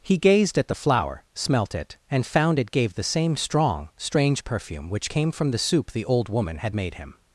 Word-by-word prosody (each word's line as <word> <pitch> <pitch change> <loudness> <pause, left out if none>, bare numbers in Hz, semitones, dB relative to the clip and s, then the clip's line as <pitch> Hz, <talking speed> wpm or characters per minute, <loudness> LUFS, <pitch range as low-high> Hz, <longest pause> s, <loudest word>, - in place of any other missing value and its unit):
He 190 -1 +3
gazed 195 0 +5
at 140 - +2
the - - -2
flower, - - 0
smelt - - 0
it, - - -9
and 130 -3 0
found 160 +2 +3
it 120 -6 -1
gave 115 -9 0
the - - -5
same 165 -1 +1
strong 135 - 0
strange 140 -3 +1
perfume 85 - -7
which 105 +2 -4
came 155 +1 0
from 150 -3 -1
the 115 - -2
soup 165 0 +1
the 110 -2 -5
old 120 -4 +1
woman 100 -8 -3
had 105 +7 -5
made 95 -5 -4
him. - - -15
135 Hz, 220 wpm, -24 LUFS, 105-155 Hz, -, gazed